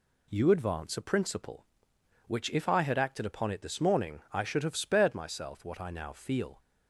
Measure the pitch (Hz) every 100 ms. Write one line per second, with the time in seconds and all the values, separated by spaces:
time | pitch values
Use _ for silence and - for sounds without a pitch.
0 | _ _ _ 104 143 190 113 80 80 -
1 | - 202 185 - - - _ _ _ _
2 | _ _ - 117 - 151 - 180 143 127
3 | 135 - 104 - 110 95 - - 170 185
4 | 85 76 - 98 107 - 151 - - 196
5 | 196 92 80 - 71 71 - 87 90 82
6 | 76 71 - 131 73 69 _ _